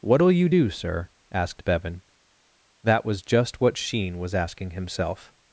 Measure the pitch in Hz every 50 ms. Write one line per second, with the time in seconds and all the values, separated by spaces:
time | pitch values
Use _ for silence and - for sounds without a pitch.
0 | - 95 123 139 175 185 185 175 180 170 180 180 143 101 - - - 87 82 85
1 | 87 - _ _ _ _ - 95 87 - - - - - 87 85 90 87 87 92
2 | _ _ _ _ _ _ _ _ _ _ _ _ _ _ _ _ - 113 110 113
3 | - 113 107 98 - - 120 117 120 - - - 127 120 113 - - - - 113
4 | 98 92 87 87 90 90 95 92 85 85 - - 95 92 82 95 92 87 - -
5 | 87 80 95 - - - _ _ _ _